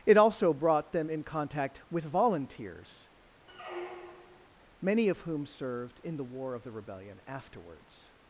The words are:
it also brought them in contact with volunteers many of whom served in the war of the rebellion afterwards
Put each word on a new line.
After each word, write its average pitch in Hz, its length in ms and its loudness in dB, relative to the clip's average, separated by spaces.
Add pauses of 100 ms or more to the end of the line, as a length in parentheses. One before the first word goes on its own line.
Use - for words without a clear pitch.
it 208 120 10
also 214 360 6
brought 151 400 2
them 160 160 0
in 156 140 -4
contact 147 680 -4
with 165 140 -2
volunteers 143 1040 -2 (1700)
many 214 280 2
of 170 120 0
whom 151 240 -4
served 123 560 -8
in 165 160 -8
the 139 80 -6
war 131 300 -8
of 113 80 -10
the 127 80 -12
rebellion 101 560 -12
afterwards 85 880 -16 (160)